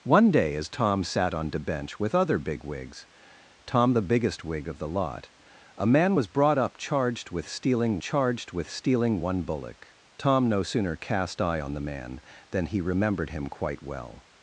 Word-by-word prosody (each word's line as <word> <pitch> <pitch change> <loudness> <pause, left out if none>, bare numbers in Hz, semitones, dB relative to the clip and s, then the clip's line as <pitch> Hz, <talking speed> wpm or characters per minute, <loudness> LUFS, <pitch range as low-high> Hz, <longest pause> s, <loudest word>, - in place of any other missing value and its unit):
One 215 +1 +8
day 75 - +3
as 75 +2 -4
Tom 105 -8 +1
sat 90 +1 0
on 80 -1 -4
de - - -3
bench 70 +1 -6
with 105 +7 -1
other 185 +1 +3
big - - -6
wigs, 70 -3 -10 0.6
Tom 120 +1 +4
the 115 - +3
biggest 115 -3 +1
wig 80 -3 -6
of - - -8
the - - -5
lot, - - -4 0.5
a 100 - -2
man 160 - +6
was 130 - +2
brought 145 +1 +4
up 125 -3 0
charged 125 -6 -2
with 85 -2 -6
stealing 115 -6 +1
charged 125 - -1
with 85 -3 -5
stealing 120 -6 +1
one 90 +1 -2
bullock. 75 -5 -9 0.2
Tom 130 -3 +4
no 100 -4 +2
sooner 95 -9 -1
cast - - -3
eye 85 -2 0
on 70 -1 -6
the 75 - -6
man 70 -3 -8 0.3
than - - -1
he 105 - -2
remembered 95 -1 0
him 75 -4 -6
quite - - -6
well. 70 -2 -12
100 Hz, 190 wpm, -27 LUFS, 80-125 Hz, 0.6 s, One